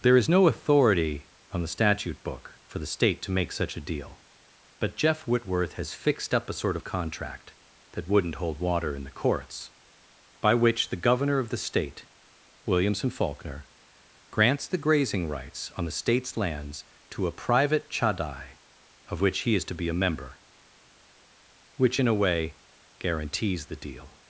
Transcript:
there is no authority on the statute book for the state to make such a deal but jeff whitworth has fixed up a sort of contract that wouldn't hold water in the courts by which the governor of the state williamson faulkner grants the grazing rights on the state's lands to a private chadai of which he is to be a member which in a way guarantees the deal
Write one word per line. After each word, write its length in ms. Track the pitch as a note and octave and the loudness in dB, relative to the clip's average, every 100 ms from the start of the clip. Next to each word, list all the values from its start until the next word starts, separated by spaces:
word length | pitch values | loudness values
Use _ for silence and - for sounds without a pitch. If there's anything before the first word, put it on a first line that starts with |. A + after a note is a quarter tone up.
there 140 | B2 B2+ | 6 6
is 120 | G#2+ | 6
no 180 | F#3 F3+ | 4 4
authority 800 | - - D3 B2 F2+ D#2+ D2 - _ _ | 2 2 6 6 4 0 -4 -10 _ _
on 100 | F#2 | -4
the 60 | E2 | -4
statute 560 | - A2 G2+ - - | 0 2 2 -2 -6
book 360 | D#2+ C2 - - | -8 -10 -14 -20
for 160 | _ - | _ -8
the 80 | D#2 | -8
state 360 | - A2+ E2+ | 0 0 0
to 80 | - | -2
make 200 | F#2 E2+ | -2 -2
such 240 | - F2+ - | -4 -4 -4
a 60 | |
deal 400 | D2 D2+ C#2 - _ _ _ _ _ _ | -6 -8 -8 -18 _ _ _ _ _ _
but 160 | G#2 - | -6 0
jeff 320 | D#3 D#3 - | 0 0 -2
whitworth 460 | A#2+ G2 F#2 F2 | -2 0 -2 -2
has 180 | - E2 | -4 -8
fixed 420 | - - C#3+ - | -2 -2 -2 -2
up 160 | A#2+ - | -2 -2
a 40 | |
sort 240 | - G#2 E2+ | -4 -2 -2
of 80 | |
contract 720 | - F#2 E2 - D2 C2 - - _ _ _ | -4 -4 -4 -6 -10 -12 -18 -20 _ _ _
that 140 | - E2+ | -10 2
wouldn't 280 | G2+ F2 D2 | 2 2 -4
hold 240 | E2+ D#2 | -4 -2
water 340 | F2 F2 D#2+ | 0 0 -2
in 120 | C#2 C#2 | -6 -10
the 120 | - | -2
courts 540 | C3 D#2 - - - _ _ _ _ _ _ _ | 0 0 -4 -16 -16 _ _ _ _ _ _ _
by 140 | G#2+ | 0
which 360 | A#2+ A#2 A2+ - | 4 4 2 -4
the 60 | F#2 | 0
governor 440 | A#2+ B2 C#3+ C#3 | 2 2 2 0
of 100 | A#2 | -2
the 80 | A#2 | -6
state 480 | - - D2 - - _ _ _ _ _ | -2 -2 -2 -10 -20 _ _ _ _ _
williamson 460 | - F2+ G2+ G#2+ C3 | 0 2 2 0 -4
faulkner 560 | - E2 D2 D#2+ C#2 - _ _ _ _ _ _ | 0 -2 -2 -10 -12 -14 _ _ _ _ _ _
grants 380 | - A2 C#3 - | 2 2 2 -2
the 100 | E3+ | -2
grazing 500 | D3 D3+ C3 G2+ D#2+ | 2 2 2 0 -2
rights 440 | C#2+ C2+ - - - | -4 -8 -12 -10 -6
on 80 | F2 | -4
the 60 | |
state's 460 | - - B2 B2+ - | -2 0 0 0 -2
lands 460 | F#2 D2+ D2 D2 - - _ | -2 -2 -8 -12 -16 -20 _
to 160 | - F2+ | -4 -2
a 60 | |
private 580 | - - B2+ C#3+ D3+ - | -2 2 2 4 0 -2
chadai 680 | - A#2 F#2 D#2 C2+ C2+ - _ _ _ _ - | -2 0 0 -6 -8 -14 -20 _ _ _ _ -8
of 100 | F2 | 2
which 200 | F#2+ F2+ | 2 2
he 160 | A#2+ G2+ | 0 0
is 80 | |
to 100 | - | 0
be 140 | F2 E2 | -4 -2
a 60 | |
member 440 | E2 F#2+ D2 C2+ - _ _ - _ _ _ _ _ _ _ _ _ _ - | 2 0 0 -8 -16 _ _ -20 _ _ _ _ _ _ _ _ _ _ 2
which 240 | B2+ - | 2 4
in 100 | B2 | 2
a 60 | |
way 420 | G#2+ G2 E2+ D#2+ - _ _ _ _ | 4 2 2 -2 -8 _ _ _ _
guarantees 680 | F2+ E2 D#2 - G#2 F2+ C#2+ | -2 -2 -4 -4 -2 -2 -6
the 100 | C#2+ | -12
deal 400 | D2 B1+ - - | -12 -12 -18 -20